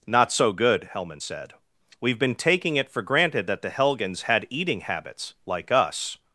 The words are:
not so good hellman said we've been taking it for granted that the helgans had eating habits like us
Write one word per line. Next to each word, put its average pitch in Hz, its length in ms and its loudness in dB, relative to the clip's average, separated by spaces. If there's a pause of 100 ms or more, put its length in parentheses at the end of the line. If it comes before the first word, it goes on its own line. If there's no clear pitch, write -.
not 117 240 4
so 117 200 2
good 104 420 2
hellman 82 300 -10
said - 340 -12 (460)
we've 120 180 0
been 127 160 2
taking 170 420 2
it 135 140 -2
for 117 120 -4
granted 131 460 0
that 98 160 -2
the 95 80 -4
helgans 113 520 0
had 110 280 2
eating 143 320 -4
habits - 520 -8 (120)
like 90 260 -4
us 101 460 0 (160)